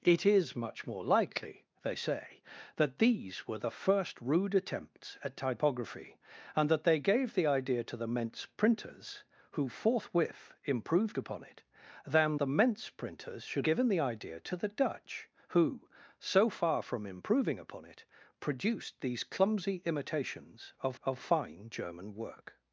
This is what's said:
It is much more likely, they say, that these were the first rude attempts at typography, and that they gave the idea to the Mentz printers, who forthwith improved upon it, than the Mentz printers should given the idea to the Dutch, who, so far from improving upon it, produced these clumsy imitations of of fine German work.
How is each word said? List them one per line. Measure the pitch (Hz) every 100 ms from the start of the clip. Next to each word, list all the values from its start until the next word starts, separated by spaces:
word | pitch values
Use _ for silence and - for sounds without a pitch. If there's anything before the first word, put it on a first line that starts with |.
It | 180 170
is | 196 208 156
much | 127 113 - -
more | 101
likely, | 101 214 160 - 82 - _ _
they | 113
say, | 92 - 131 - - - - - -
that | 147 -
these | 240 202 98 - -
were | 107
the | 117
first | - - 202 180 -
rude | 120 165 196
attempts | 190 - 120 - _ - -
at | - -
typography, | 131 120 151 123 113 - - - - - -
and | - 151
that | 156
they | 175 160
gave | 139 233 262
the | -
idea | 156 135 131 120
to | 117
the | 113 113
Mentz | 120 117 - -
printers, | - 233 226 - - - - _ _ _
who | - 135
forthwith | - 214 247 - 175 156 - - -
improved | - 127 - 170 220 -
upon | 110 92
it, | - - _ _ - -
than | - 156 156 151
the | 135
Mentz | 147 247 208 -
printers | - 107 - - 98
should | - 147
given | 143 165 254
the | 185
idea | 135 113 92 82
to | - 180
the | 208
Dutch, | - 247 - - - - _ _
who, | 175 151 - _ - - _
so | - 190 226
far | - 165 135
from | - 117 104
improving | 92 - 262 185 104
upon | 82 92
it, | 82 - - - - _
produced | - 131 214 - - _
these | 131 120
clumsy | - - 196 214 190 185
imitations | 175 151 135 156 131 - 120 123 - _
of | 131 123
of | - 127
fine | - 165 95 85 110
German | - 90 85 101
work. | 101 104 - - _ _